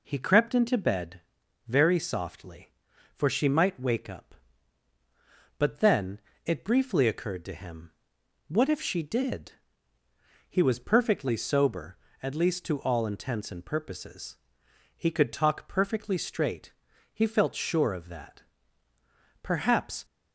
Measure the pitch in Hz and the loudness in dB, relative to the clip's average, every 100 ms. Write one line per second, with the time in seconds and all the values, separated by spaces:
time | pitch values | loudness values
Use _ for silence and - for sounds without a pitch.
0 | _ 135 - 202 226 247 240 240 151 95 | _ -6 4 4 4 0 2 2 0 0
1 | 85 - _ _ _ _ - 127 160 180 | -4 -14 _ _ _ _ -2 2 4 2
2 | - 107 87 - 95 85 - _ _ _ | -2 -4 -6 -10 -18 -18 -20 _ _ _
3 | _ _ 139 - 143 147 190 - 127 117 | _ _ -2 2 2 4 2 0 -2 -2
4 | - 90 _ - _ _ _ _ _ _ | -4 -14 _ -20 _ _ _ _ _ _
5 | _ _ _ _ _ _ 147 - 214 123 | _ _ _ _ _ _ -2 4 4 4
6 | 92 101 _ _ - 160 - 254 262 170 | 0 -10 _ _ -4 -4 0 0 2 4
7 | 120 - 110 90 82 80 95 82 80 _ | 2 2 -6 -6 -8 -10 -10 -12 -16 _
8 | _ _ _ _ _ 175 262 302 - 175 | _ _ _ _ _ 0 0 0 -2 -6
9 | 147 240 262 85 - _ _ _ _ _ | -2 -4 -2 -6 -10 _ _ _ _ _
10 | _ _ _ _ _ - 143 120 - 233 | _ _ _ _ _ 0 2 0 2 2
11 | 240 190 131 110 - 143 143 95 82 - | 4 -2 0 -4 0 2 2 0 -12 -16
12 | _ _ 135 147 180 175 - 143 131 120 | _ _ -8 -2 -2 -2 -4 -2 0 0
13 | 110 104 - 113 - 90 - 156 156 92 | 0 -4 -4 -4 -4 -12 -6 -6 -6 -12
14 | - - - - _ _ _ _ _ _ | -12 -16 -16 -18 _ _ _ _ _ _
15 | 170 160 131 - 151 - - - 196 220 | -4 2 2 4 0 0 -4 -2 -2 -4
16 | - 185 - - 139 85 - _ _ _ | -4 -4 -4 -2 -2 -2 -12 _ _ _
17 | _ _ 220 220 160 - - 165 127 92 | _ _ 0 2 2 0 -2 2 2 0
18 | 87 82 73 - _ _ _ _ _ _ | -8 -14 -14 -20 _ _ _ _ _ _
19 | _ _ _ _ - 165 214 233 - - | _ _ _ _ -4 -2 2 0 0 -14
20 | - _ _ | -14 _ _